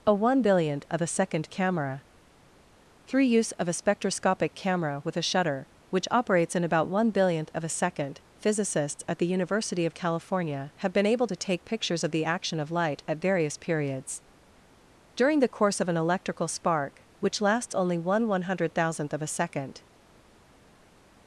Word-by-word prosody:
A 210 -1 +6
ONE 245 +6 +4
BILLIONTH 170 - +3
OF 165 0 -2
A 170 - +1
SECOND 170 -3 -1
CAMERA 155 -8 -2 1.0
Through 260 -3 +4
use 225 -1 +4
of - - -4
a 175 - 0
spectroscopic 190 -3 +1
camera 170 -7 -1
with 165 +1 -5
a - - +1
shutter 160 -6 +1 0.2
which 185 -1 0
operates 195 -9 +3
in 180 - +2
about 165 -2 +2
one 215 +5 +2
billionth 180 -6 +2
of 165 - -5
a 160 - -2
second, 150 -7 -3 0.2
physicists 190 -9 0
at 170 - -3
the 175 - +2
University 185 +1 0
of 165 - -3
California 165 -5 -3
have 195 -3 -2
been 200 0 +4
able 245 +2 +3
to 185 -5 -5
take 175 0 -2
pictures 175 -7 -2
of 165 - 0
the 160 -1 0
action 165 -1 -1
of 150 +2 -5
light 170 -5 -1
at 155 -1 -2
various 170 -5 +1
periods 140 -6 -3 0.9
during 290 +5 +4
the 245 -3 +3
course 205 -3 +3
of 195 - 0
an 175 - +1
electrical 175 0 -1
spark 155 -6 -1 0.2
which 195 +1 0
lasts 215 +4 +2
only 180 -2 +1
one 200 +7 +1
one 190 -3 +1
hundred 175 -3 -2
thousandth 165 -3 -1
of 150 - -4
a 155 - -4
second. 155 -5 -4
175 Hz, 175 wpm, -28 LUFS, 160-200 Hz, 1.0 s, A